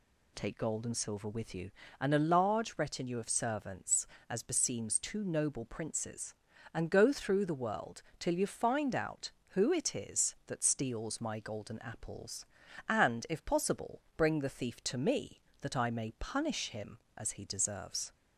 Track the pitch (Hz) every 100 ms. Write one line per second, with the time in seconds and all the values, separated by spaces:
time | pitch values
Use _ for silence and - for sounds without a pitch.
0 | _ _ _ - 104 - 117 110 120 117
1 | - 104 107 113 110 92 95 - - -
2 | 139 147 156 175 190 214 - - 147 -
3 | 127 120 110 - 120 107 98 92 - -
4 | - - - 120 - 120 - 120 110 -
5 | - 208 196 160 151 127 117 - 156 -
6 | - - - - _ - - - 165 190
7 | 240 285 - 196 190 139 117 98 - -
8 | - - - 175 196 - 233 277 285 147
9 | 101 - - _ _ - 233 359 - -
10 | - - - - - - - - 135 113
11 | 110 - 113 110 110 107 104 110 117 107
12 | - 98 - - - - - - - 220
13 | 151 117 - 160 - 302 - - - -
14 | _ - 156 156 135 - 123 - - 127
15 | 165 269 - - _ _ 143 139 120 117
16 | 110 - - 277 311 - - 113 - 104
17 | _ - 113 - 101 98 - 98 87 -
18 | - _ _